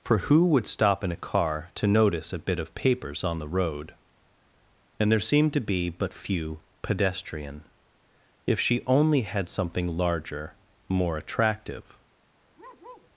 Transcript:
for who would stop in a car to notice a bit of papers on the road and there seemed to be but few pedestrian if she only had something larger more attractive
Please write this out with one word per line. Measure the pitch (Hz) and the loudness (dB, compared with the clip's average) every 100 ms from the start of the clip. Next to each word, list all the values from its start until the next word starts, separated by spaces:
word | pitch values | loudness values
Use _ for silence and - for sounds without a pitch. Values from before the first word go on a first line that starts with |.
for | - 107 | 2 0
who | - 156 175 | 4 4 6
would | 139 - | 2 0
stop | - 104 95 | 2 2 2
in | 92 | -2
a | |
car | 85 - 101 82 76 82 | -4 -2 0 0 -2 -6
to | - 104 | -2 2
notice | 107 107 85 - | 4 4 2 -6
a | 87 | -6
bit | - 85 | -4 -4
of | 82 | -4
papers | - 131 123 71 76 | -2 0 0 -4 -4
on | 92 82 | -2 -2
the | 76 | -2
road | 90 87 73 78 - _ _ _ _ _ _ _ _ _ _ | -2 -2 -4 -12 -18 _ _ _ _ _ _ _ _ _ _
and | 107 | 2
there | 110 | 2
seemed | - 147 151 | 4 2 4
to | 143 | 0
be | 104 92 87 | 0 0 -2
but | 87 95 | -2 -6
few | - - 90 80 80 _ _ | -6 -4 -2 -2 -8 _ _
pedestrian | - 98 98 92 - 78 73 73 - _ _ _ _ _ _ _ - | -4 0 0 -2 -8 -10 -10 -12 -18 _ _ _ _ _ _ _ -2
if | 110 | -2
she | - 120 | 0 -2
only | - 135 156 147 | 2 2 4 2
had | 101 104 90 | 0 -4 -2
something | - 87 92 87 | -2 -2 -2 -2
larger | 82 90 85 - 73 76 - _ _ _ | 0 0 0 -4 -10 -10 -16 _ _ _
more | 95 87 78 | 0 0 -2
attractive | - - 110 104 - 67 - - _ _ _ _ _ _ 453 - 370 480 _ | -4 0 0 0 -8 -12 -14 -20 _ _ _ _ _ _ -20 -20 -20 -20 _